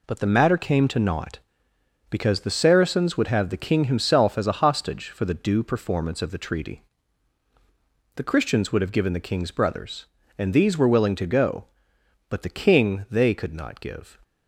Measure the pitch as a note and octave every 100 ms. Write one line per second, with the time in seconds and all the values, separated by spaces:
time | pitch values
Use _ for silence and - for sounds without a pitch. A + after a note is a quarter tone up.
0 | - G#2+ G2+ G#2+ D#3+ F3+ - C#3 C#3 A#2+
1 | G2+ D#2 - - _ _ _ _ _ _
2 | _ G#2+ A2 G2 G2+ - D#3+ F3+ F3+ F3+
3 | F3 - - A2+ F2+ - - D#3 C3+ B2
4 | - D3 G#2+ - G#2 - D3+ C#3+ - -
5 | - - F#2+ E2 - G#2 A#2 - - F2
6 | E2 D#2 E2+ F2+ - E2 - - _ _
7 | _ _ _ _ _ _ _ _ _ _
8 | _ - C#3 C#4+ - A2+ G2 G#2+ F#2+ G#2
9 | F#2 F2 - F#2+ F2 - G#2 - - -
10 | - _ _ - G2 A#2+ G#3 E3+ B2+ A#2
11 | G#2 F#2+ F2+ A#2+ B2+ - - _ _ _
12 | _ _ _ - - - - E3+ G#2+ G2
13 | G2+ G#2+ B2 G2+ E2 D#2+ C2+ - - -
14 | - _ _ _